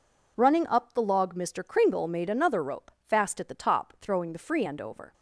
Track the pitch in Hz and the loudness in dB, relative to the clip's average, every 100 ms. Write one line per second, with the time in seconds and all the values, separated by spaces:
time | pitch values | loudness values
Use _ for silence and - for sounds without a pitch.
0 | _ _ _ - 254 330 311 - - - | _ _ _ 4 4 4 2 0 0 -4
1 | 214 196 190 175 175 - - - 440 180 | 0 2 0 -4 -6 -8 -4 2 4 2
2 | 165 170 175 226 339 208 139 127 - _ | -4 -4 -2 0 0 0 -4 -8 -12 _
3 | _ 214 202 - 214 - 233 180 - - | _ 0 0 -4 -10 -4 0 0 -2 -14
4 | - 185 170 165 - 320 180 139 107 - | -2 -2 -2 -10 -4 -2 -2 -6 -12 -14
5 | - _ | -18 _